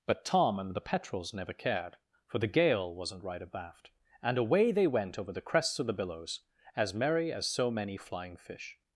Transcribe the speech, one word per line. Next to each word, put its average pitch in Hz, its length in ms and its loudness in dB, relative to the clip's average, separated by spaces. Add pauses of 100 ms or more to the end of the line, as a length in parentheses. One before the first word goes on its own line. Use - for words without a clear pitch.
But - 200 0
Tom 131 340 4
and 95 140 -6
the 98 80 -2
petrels - 520 -4
never 98 200 -6
cared, 90 440 -2 (300)
for 123 120 -2
the 113 80 4
gale 107 460 4
wasn't 90 300 -8
right 90 180 -6
abaft, 87 500 -12 (300)
and 123 160 0
away 175 340 4
they 190 160 4
went 104 320 0
over 98 120 -6
the 98 100 -6
crests - 380 0
of 127 80 0
the 110 60 0
billows, 87 480 -6 (340)
as 104 180 0
merry 160 380 0
as 107 160 -4
so 123 220 0
many 101 280 -4
flying 90 400 -8
fish. - 420 -14 (160)